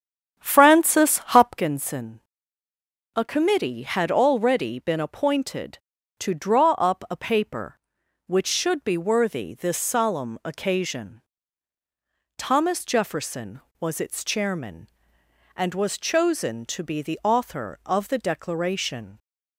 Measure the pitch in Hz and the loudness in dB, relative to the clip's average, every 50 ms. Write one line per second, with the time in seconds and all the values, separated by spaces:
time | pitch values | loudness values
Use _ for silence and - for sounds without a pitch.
0 | _ _ _ _ _ _ _ _ - - - 285 277 294 311 330 330 - - 311 | _ _ _ _ _ _ _ _ -8 4 8 10 10 10 10 8 6 4 4 4
1 | 311 294 - - - - - 247 240 _ - - 185 156 143 135 - - 151 131 | 4 4 2 -2 -4 6 6 6 6 _ 0 -4 -2 -2 -2 -4 -4 -6 -6 -6
2 | 117 113 113 110 _ _ _ _ _ _ _ _ _ _ _ _ _ _ _ _ | -8 -10 -14 -18 _ _ _ _ _ _ _ _ _ _ _ _ _ _ _ _
3 | _ _ _ 226 226 - - 302 320 381 415 381 185 127 123 113 131 - - 196 | _ _ _ -4 -4 -2 0 0 2 2 2 2 0 -2 -6 -6 -8 -4 0 0
4 | 170 160 - - 247 294 285 226 208 247 262 233 139 113 120 127 _ - 160 156 | 0 2 2 4 4 4 4 2 2 2 2 0 -2 -4 -6 -4 _ -2 -2 -2
5 | 151 - - - - 285 285 277 269 - - 139 82 67 - - _ _ _ _ | -2 -6 -4 -2 0 2 2 0 -2 -4 -6 -8 -8 -8 -14 -20 _ _ _ _
6 | _ _ _ _ - 202 180 147 - 190 220 254 311 330 - - 170 180 185 _ | _ _ _ _ -4 -4 -4 -4 0 2 2 4 4 4 4 2 0 0 0 _
7 | - - 180 - - - 233 214 214 _ - 117 98 67 - _ _ _ _ _ | -6 -12 -10 -10 -4 -2 0 0 0 _ -6 -10 -10 -10 -14 _ _ _ _ _
8 | _ _ _ _ _ - 175 190 - - - - - 349 359 285 _ 214 180 170 | _ _ _ _ _ 0 0 0 0 0 -4 -2 0 0 -2 -2 _ -2 -2 -2
9 | 170 202 226 233 233 214 - 127 101 80 110 _ - 175 170 - - - - 240 | 0 0 2 2 2 0 -2 -6 -8 -8 -10 _ -4 -4 -2 -2 -4 -2 0 0
10 | 226 220 190 147 127 117 113 - _ 160 156 - - 196 185 185 180 - - 127 | 0 0 0 -2 -6 -6 -10 -8 _ -10 -10 -4 -4 -2 -2 -2 -2 -4 -6 -8
11 | 107 92 110 110 _ _ _ _ _ _ _ _ _ _ _ _ _ _ _ _ | -10 -12 -16 -20 _ _ _ _ _ _ _ _ _ _ _ _ _ _ _ _
12 | _ _ _ _ _ _ _ - - - 254 285 320 349 359 - - - - 233 | _ _ _ _ _ _ _ -14 -2 0 2 2 2 0 -2 -4 -4 0 0 0
13 | 202 - - 156 - - - 135 113 98 101 131 _ _ _ _ 175 165 156 - | 0 0 -6 -8 -8 -6 -10 -10 -10 -10 -14 -16 _ _ _ _ -6 -6 -4 -4
14 | 165 - - - - - - 214 202 202 190 170 127 104 82 82 95 _ _ _ | -6 -8 -8 -10 -6 -4 -4 -2 -2 -2 -4 -6 -8 -10 -12 -16 -20 _ _ _
15 | _ _ _ _ _ _ _ _ _ _ _ - 185 180 175 185 208 190 - - | _ _ _ _ _ _ _ _ _ _ _ -4 -4 -4 -2 -2 -2 -2 -4 -6
16 | - - - 330 339 349 320 - - 127 113 113 117 - - - 170 - 156 151 | -6 0 0 2 2 2 0 -2 -4 -6 -6 -6 -10 -10 -8 -8 -6 -6 -6 -6
17 | 147 - 160 - - 208 226 247 240 - - 143 113 95 78 _ _ - 185 202 | -6 -6 -8 -4 0 0 0 0 0 -4 -10 -10 -8 -8 -12 _ _ -2 -2 -2
18 | 202 - 269 247 - 180 156 _ - - 170 160 175 180 190 190 - - 147 120 | -2 -2 -6 -4 -2 -4 -4 _ -6 -8 -4 -2 -2 -2 -2 -4 -6 -6 -8 -10
19 | 110 95 104 _ _ _ _ _ _ _ _ | -12 -16 -20 _ _ _ _ _ _ _ _